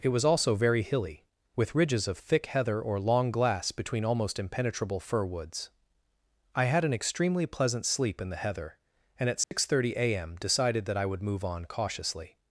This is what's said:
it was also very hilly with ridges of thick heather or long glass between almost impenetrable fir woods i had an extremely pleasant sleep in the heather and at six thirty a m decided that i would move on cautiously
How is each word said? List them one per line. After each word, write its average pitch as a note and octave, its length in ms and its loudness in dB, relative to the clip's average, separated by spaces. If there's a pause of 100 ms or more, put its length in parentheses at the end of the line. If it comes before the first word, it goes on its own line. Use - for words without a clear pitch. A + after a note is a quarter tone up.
it C3+ 60 4
was B2 160 2
also D3+ 300 4
very A#2 260 4
hilly G2 440 -4 (300)
with A2+ 200 0
ridges C#3 320 2
of F#2+ 100 -4
thick - 300 0
heather A2+ 340 0
or G#2 180 0
long A#2+ 320 2
glass A2 400 2
between A2 320 -4
almost A2 360 0
impenetrable G2+ 600 -2
fir G#2 260 -2
woods E2 440 -8 (840)
i B2+ 100 2
had D#3 180 2
an D3+ 100 2
extremely F3 520 0
pleasant B2 400 0
sleep A#2+ 340 0
in F#2+ 100 -4
the F2+ 120 -6
heather F2 360 -6 (420)
and B2 100 2
at A#2+ 100 -2
six - 260 -2
thirty B2 300 2
a A#2 220 2
m E2+ 200 -6
decided A2+ 480 0
that G2 120 0
i G2 80 2
would G2 160 -2
move G2+ 220 -2
on F2 220 -4
cautiously - 680 -6 (160)